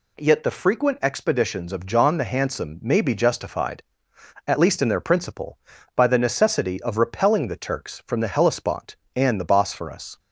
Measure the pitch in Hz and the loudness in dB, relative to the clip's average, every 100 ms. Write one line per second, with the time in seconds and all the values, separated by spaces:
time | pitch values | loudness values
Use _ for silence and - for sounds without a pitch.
0 | _ - 151 151 127 - 180 233 285 262 | _ -2 2 4 2 0 0 0 -2 0
1 | 139 - - 123 110 95 87 92 92 113 | -2 -2 -2 0 0 -2 -6 -8 0 2
2 | 135 170 107 127 135 - 80 82 110 180 | 2 0 -2 -2 -2 -4 -8 -8 0 0
3 | 160 104 117 - 101 87 69 - _ _ | 0 2 2 0 -8 -4 -6 -6 _ _
4 | _ _ - - - 135 180 - 120 95 | _ _ -20 -12 -4 2 2 2 0 0
5 | - 175 - - 80 - _ - _ - | 0 0 0 -10 -12 -12 _ -20 _ 2
6 | 123 123 120 - 214 - 92 92 120 107 | 4 4 2 2 2 2 -4 -4 -4 0
7 | 117 - 202 214 113 85 - 76 - - | 0 2 2 2 -2 -6 -6 -8 -8 -20
8 | - 113 110 131 170 - - - - - | -6 -4 -2 2 0 0 -4 -4 -10 -20
9 | _ - 135 104 82 101 98 - 80 67 | _ -2 0 0 2 2 2 -6 -10 -10
10 | - - _ | -16 -18 _